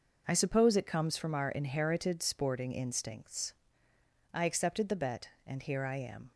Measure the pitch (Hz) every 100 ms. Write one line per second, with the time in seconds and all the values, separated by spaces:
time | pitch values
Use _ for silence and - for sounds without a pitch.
0 | _ _ - 175 190 220 233 202 - 165
1 | 160 - 160 147 139 - 139 147 156 170
2 | 185 170 - - 139 127 127 - 127 -
3 | - 110 - - - - _ _ _ _
4 | _ _ _ 165 170 - 175 - 208 196
5 | 131 117 - - - 135 - 135 135 135
6 | 123 107 123